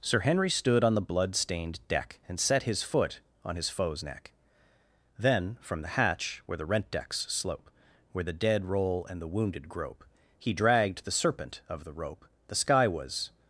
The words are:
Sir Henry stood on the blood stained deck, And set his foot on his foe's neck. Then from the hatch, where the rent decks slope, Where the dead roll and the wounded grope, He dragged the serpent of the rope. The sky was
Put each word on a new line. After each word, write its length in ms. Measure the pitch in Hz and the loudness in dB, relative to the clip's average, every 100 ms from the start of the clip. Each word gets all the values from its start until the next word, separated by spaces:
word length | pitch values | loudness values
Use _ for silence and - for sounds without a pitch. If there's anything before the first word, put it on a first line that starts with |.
Sir 180 | - 113 | 2 2
Henry 280 | 117 180 190 | 4 2 2
stood 340 | - 131 120 | 0 4 4
on 120 | 113 | 4
the 60 | 107 | 2
blood 340 | 90 87 92 | 2 0 0
stained 440 | 95 - 85 82 80 - | 0 -2 -2 -4 -8 -2
deck, 320 | 78 - - - | -4 -4 -18 -10
And 120 | 90 | -4
set 240 | - 135 | 2 2
his 200 | 120 101 | 0 -4
foot 380 | - 151 104 - _ _ | 0 0 0 -2 _ _
on 100 | - | -8
his 160 | 87 82 | -4 -4
foe's 340 | - 87 78 | -2 -2 -2
neck. 320 | 78 - - _ _ _ _ _ _ _ _ - | -8 -12 -16 _ _ _ _ _ _ _ _ 0
Then 380 | 120 113 90 117 | 4 4 0 -8
from 180 | - 85 | -6 -6
the 160 | 78 - | -2 2
hatch, 460 | 110 82 - - | 2 2 -6 -8
where 140 | - 85 | -8 -6
the 80 | 78 | 0
rent 240 | 110 - | 0 0
decks 360 | 73 - - - | -6 -6 -8 -4
slope, 400 | - 92 73 - _ _ _ _ | -4 -4 -8 -12 _ _ _ _
Where 120 | 92 | -4
the 100 | 85 | -4
dead 320 | 82 110 107 92 | 0 2 2 2
roll 400 | 98 95 90 - | 0 2 0 -4
and 140 | 90 | -8
the 80 | 82 | -4
wounded 400 | 98 107 76 71 | 0 0 -2 -8
grope, 360 | 87 69 - - _ _ _ | -8 -8 -10 -20 _ _ _
He 140 | - | -4
dragged 540 | 92 110 120 101 92 - | 4 6 6 4 0 -4
the 40 | |
serpent 520 | - 175 - 67 - - | 0 0 0 -8 -12 -10
of 160 | 80 | -10
the 80 | 78 | -8
rope. 340 | 76 76 78 - _ - | -8 -8 -8 -20 _ -6
The 80 | - | -4
sky 300 | - 135 120 | 4 4 4
was 440 | 82 65 - - _ | 2 -6 -8 -10 _